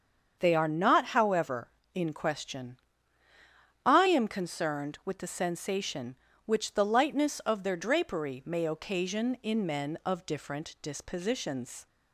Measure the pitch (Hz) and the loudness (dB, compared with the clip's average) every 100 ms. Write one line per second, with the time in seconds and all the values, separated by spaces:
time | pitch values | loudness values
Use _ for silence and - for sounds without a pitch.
0 | _ _ _ _ 180 160 160 156 208 320 | _ _ _ _ 2 4 2 2 4 4
1 | 247 254 214 180 151 123 - _ _ 185 | 4 2 4 2 0 -6 -8 _ _ -4
2 | 165 147 165 143 - 139 123 127 _ _ | -4 -2 -2 -2 -8 -10 -12 -16 _ _
3 | _ _ _ _ - _ _ _ - 302 | _ _ _ _ -20 _ _ _ 6 8
4 | 381 320 214 202 175 - 160 147 143 147 | 8 6 4 -2 -6 -2 -2 -2 -6 -6
5 | - 190 180 - 180 170 - 196 196 151 | -8 -6 -8 -2 -2 -2 -2 -2 -4 -6
6 | 120 131 _ _ - 220 - - 202 233 | -8 -12 _ _ -2 -2 0 0 4 4
7 | 294 277 294 - - 220 190 180 190 311 | 4 2 0 0 -2 -2 -2 -4 0 0
8 | 339 175 147 131 156 170 160 160 - 185 | 0 -4 -4 -6 -6 -2 -2 -4 -4 -4
9 | 180 208 247 254 220 226 180 143 143 165 | -2 -2 -2 -2 -2 -2 0 -2 -4 -4
10 | - 180 - 147 - 143 - - 151 139 | -4 -4 -4 -6 -6 -8 -8 -12 -10 -10
11 | - 180 185 254 - 131 117 - - _ | -8 -6 -4 -4 -4 -6 -8 -14 -18 _
12 | _ | _